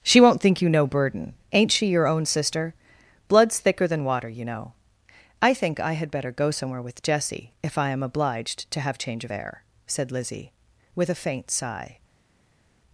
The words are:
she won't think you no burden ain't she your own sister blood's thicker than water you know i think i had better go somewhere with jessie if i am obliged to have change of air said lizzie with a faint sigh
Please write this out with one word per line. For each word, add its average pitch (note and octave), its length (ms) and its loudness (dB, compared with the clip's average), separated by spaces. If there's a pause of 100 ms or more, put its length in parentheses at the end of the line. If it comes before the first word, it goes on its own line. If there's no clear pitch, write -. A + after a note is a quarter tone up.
she - 160 8
won't A#3+ 220 8
think F#3+ 220 4
you F3 60 2
no D#3 180 4
burden C#3 480 -2 (180)
ain't G#3+ 180 4
she - 140 0
your F3 220 2
own D#3+ 180 0
sister D#3+ 480 -2 (540)
blood's A3 320 6
thicker F#3+ 280 2
than D#3+ 160 -2
water B2+ 240 -2
you A#2 160 -12
know A#2 300 -8 (680)
i B3 100 4
think E3+ 260 -2
i D#3+ 140 -2
had D#3 160 -6
better C3 220 -6
go D3 180 0
somewhere C3 320 -6
with B2 220 -14
jessie - 580 -4
if - 160 -4
i C#3 140 0
am C3+ 100 -2
obliged B2+ 720 -4
to - 80 -6
have C#3 180 -4
change A#2 260 -8
of A2 100 -10
air - 320 -10 (260)
said B2+ 240 -4
lizzie B2 400 -8 (420)
with F3 140 0
a F3 80 -2
faint C3 340 -6
sigh G#2 480 -8 (960)